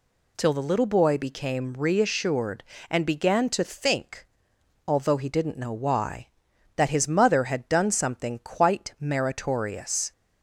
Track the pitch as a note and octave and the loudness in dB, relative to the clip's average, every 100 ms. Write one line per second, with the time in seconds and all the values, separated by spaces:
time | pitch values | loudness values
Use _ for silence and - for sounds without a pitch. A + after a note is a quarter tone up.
0 | _ _ _ - E3 C#3 C#3 G3 A#3+ G3+ | _ _ _ -2 0 0 0 0 2 4
1 | D#3+ D3 C3+ - C#3 C3 B2+ B2+ D#3 F#3+ | 4 2 -4 -6 -4 -4 -4 -2 0 2
2 | G#3 - F#3+ C#3 A2 F#2+ - - - E3+ | 0 0 0 0 -2 -6 -14 -20 -4 -2
3 | D#3+ D3+ F3+ G#3 B3 - F3 - C#4+ D#3 | -2 0 2 2 0 -2 -4 -2 -2 -2
4 | - - - _ _ _ _ _ - C#3+ | -4 -20 -20 _ _ _ _ _ -2 -2
5 | C#3+ C#3+ C3+ D#3+ D#3+ - B2 A2 C3+ B2 | 0 0 0 -2 -2 -6 -8 -4 0 0
6 | G#2+ - - _ _ _ _ - C#3 D3 | 0 -6 -16 _ _ _ _ 0 2 2
7 | C#3 E3 B3 C#3+ B2+ C3 - E3 G3+ - | 2 4 6 4 2 -4 0 2 2 0
8 | C#3 B2 A#2+ A#2+ - - E3+ G3+ - _ | -2 -4 -6 -8 -12 2 2 2 -6 _
9 | D3 C3+ C3 C3+ - B2+ G#2+ F#2+ - - | -2 0 0 -2 -4 -2 -2 -6 -6 -6
10 | - _ _ _ | -6 _ _ _